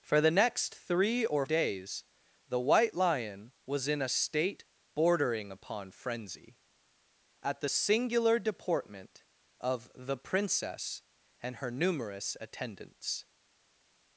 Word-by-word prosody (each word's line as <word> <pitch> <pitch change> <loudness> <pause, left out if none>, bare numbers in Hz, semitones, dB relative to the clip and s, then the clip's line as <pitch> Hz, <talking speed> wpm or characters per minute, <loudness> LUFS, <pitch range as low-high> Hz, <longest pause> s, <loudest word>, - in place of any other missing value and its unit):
For 150 - +4
the 160 +1 +6
next 210 +8 +4
three 210 +7 +2
or 145 -8 +1
days, 135 - 0 0.4
the 125 - 0
White 155 - +5
Lion 120 - 0
was 140 0 -2
in 150 -1 +1
a 130 - 0
state 155 +9 +1 0.3
bordering 145 - +2
upon 95 0 -9
frenzy, 115 -5 -8 0.8
at - - -2
the 145 - 0
singular 230 - +4
deportment 180 - -4 0.4
of 125 -1 -2
the 130 +2 -4
"Princess" 190 +9 -1 0.4
and 125 0 -6
her 125 0 -5
numerous 120 - -1
attendants. - - -6
145 Hz, 115 wpm, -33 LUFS, 120-185 Hz, 0.8 s, the